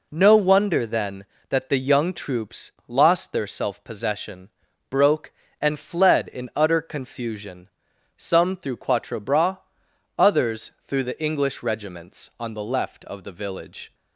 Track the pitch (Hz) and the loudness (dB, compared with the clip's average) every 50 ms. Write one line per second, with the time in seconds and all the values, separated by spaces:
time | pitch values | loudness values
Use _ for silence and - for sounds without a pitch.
0 | _ _ 147 160 185 208 220 220 190 180 190 196 208 202 180 139 117 110 110 113 | _ _ -2 4 6 6 6 6 6 6 4 4 4 2 0 0 0 0 -2 -2
1 | 104 101 98 98 98 _ _ _ _ _ - 131 - _ 143 131 131 131 143 143 | -2 -4 -6 -10 -14 _ _ _ _ _ -4 -4 0 _ -2 -2 2 2 2 4
2 | 160 180 180 - - - 131 117 110 104 - - - - _ _ _ - 120 127 | 2 0 -4 -6 -6 -4 -4 -4 -4 -6 -8 -10 -10 -12 _ _ _ -4 2 4
3 | 147 165 185 175 - - - 117 107 98 - - 117 104 98 - _ - 113 101 | 6 6 4 2 -4 -4 -4 -4 -4 -4 -4 -4 -4 -4 -6 -8 _ -12 -10 -4
4 | 117 110 104 - - - 95 90 92 95 _ _ _ _ _ _ _ _ - 135 | -4 -4 -4 -4 -8 -12 -12 -14 -16 _ _ _ _ _ _ _ _ _ 2 4
5 | 143 147 156 156 - - _ _ _ _ _ _ - 151 151 143 - - - 170 | 4 4 4 0 -4 -20 _ _ _ _ _ _ -4 -2 -2 -4 -10 -8 0 4
6 | 190 185 160 123 101 - - 127 127 120 _ 139 156 156 165 160 151 _ - 143 | 6 6 6 4 0 -4 -10 -10 -10 -6 _ 0 2 2 2 0 -2 _ -10 -10
7 | 127 - - - 120 117 110 101 107 101 90 90 92 _ _ _ _ _ _ _ | -8 -10 -8 -6 -6 -6 -6 -6 -10 -12 -14 -14 -20 _ _ _ _ _ _ _
8 | _ _ _ - - - 175 165 175 185 190 180 - 139 123 - - - 127 117 | _ _ _ -10 -4 2 2 4 4 2 -2 -4 -6 -6 -6 -6 -2 0 0 0
9 | - - 123 110 104 120 139 151 165 185 190 _ _ _ _ _ _ _ _ _ | 0 -4 -8 -6 -2 0 2 2 2 0 -2 _ _ _ _ _ _ _ _ _
10 | _ _ _ - 175 208 180 151 127 117 113 113 - - _ _ _ - 143 135 | _ _ _ 4 4 4 4 4 0 0 -2 -6 -10 -12 _ _ _ -4 -2 -2
11 | 127 123 123 - 156 151 156 143 143 135 - - - 117 110 110 104 95 90 85 | -2 -2 -4 -4 -4 -4 -2 -2 -2 -2 -2 -4 -4 -4 -4 -4 -6 -10 -10 -12
12 | 85 95 - - - - _ _ 117 113 110 107 104 110 127 127 104 - _ - | -14 -12 -10 -10 -10 -10 _ _ -10 -8 -6 -6 -6 -4 -2 -2 -4 -4 _ -20
13 | - - 101 101 90 101 87 92 104 101 95 90 82 82 - - - - _ _ | -12 -12 -12 -10 -10 -14 -10 -8 -6 -6 -6 -8 -10 -12 -14 -16 -16 -16 _ _
14 | _ _ _ | _ _ _